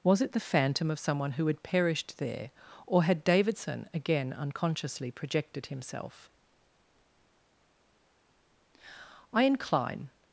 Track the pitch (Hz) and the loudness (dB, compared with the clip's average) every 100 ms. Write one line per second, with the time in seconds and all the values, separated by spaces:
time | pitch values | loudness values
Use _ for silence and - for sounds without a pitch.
0 | 180 196 269 233 - 160 135 139 160 156 | 4 4 2 -2 2 2 2 0 -2 -2
1 | - 143 139 127 156 151 - 180 175 160 | -2 -2 -2 0 -2 -2 0 2 2 0
2 | - - 131 113 113 _ - - - 180 | -6 -6 -6 -6 -10 _ -20 -20 2 4
3 | 165 170 - 180 208 208 - 120 110 165 | 4 2 4 4 4 -2 -6 -8 -6 -6
4 | 151 151 131 - 143 - 170 156 139 - | 0 0 0 -4 -6 -2 -2 -2 -6 -6
5 | 127 - 143 156 151 139 - 135 131 - | -8 -8 -2 -2 -2 -12 -10 -12 -10 -10
6 | - - - _ _ _ _ _ _ _ | -12 -14 -20 _ _ _ _ _ _ _
7 | _ _ _ _ _ _ _ _ _ _ | _ _ _ _ _ _ _ _ _ _
8 | _ _ _ _ _ _ _ _ - - | _ _ _ _ _ _ _ _ -20 -20
9 | - - _ 233 269 269 - 147 120 - | -20 -20 _ 4 4 4 2 0 0 -6
10 | 135 _ _ | -12 _ _